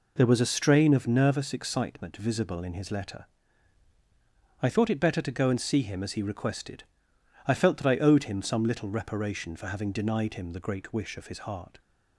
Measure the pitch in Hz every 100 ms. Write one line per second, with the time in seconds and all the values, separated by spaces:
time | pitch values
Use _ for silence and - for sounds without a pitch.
0 | _ - 120 120 120 - - 147 156 135
1 | - 120 139 143 139 127 - 131 101 -
2 | 87 95 107 110 90 87 90 87 98 101
3 | 95 - - _ _ _ _ _ _ _
4 | _ _ _ _ _ _ 127 220 226 147
5 | 170 165 147 123 131 123 - 147 104 92
6 | 98 - 101 104 113 - - - - _
7 | _ _ _ _ - 135 185 - 139 127
8 | 151 147 - 98 - 113 113 120 104 110
9 | - 104 104 98 - 82 95 95 104 98
10 | 107 110 107 - 87 87 - 98 - 113
11 | 107 - - 90 - 95 87 - _ _
12 | _